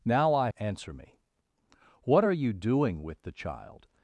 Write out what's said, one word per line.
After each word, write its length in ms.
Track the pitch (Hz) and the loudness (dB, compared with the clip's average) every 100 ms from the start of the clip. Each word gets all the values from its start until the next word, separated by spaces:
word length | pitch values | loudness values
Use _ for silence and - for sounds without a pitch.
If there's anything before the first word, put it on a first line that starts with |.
Now 280 | 117 127 156 | 2 2 4
I 160 | 147 123 - | 2 0 -2
answer 360 | 107 95 - | -6 -6 -10
me. 240 | 69 - _ _ _ _ _ _ _ _ _ | -16 -18 _ _ _ _ _ _ _ _ _
What 200 | - 156 | 2 4
are 80 | 208 | 4
you 220 | 175 127 | 0 -2
doing 480 | 98 107 131 139 80 | -2 0 2 2 -2
with 220 | 78 76 | -8 -10
the 80 | 92 | -14
child? 560 | - 85 62 52 - _ _ | -10 -10 -10 -14 -20 _ _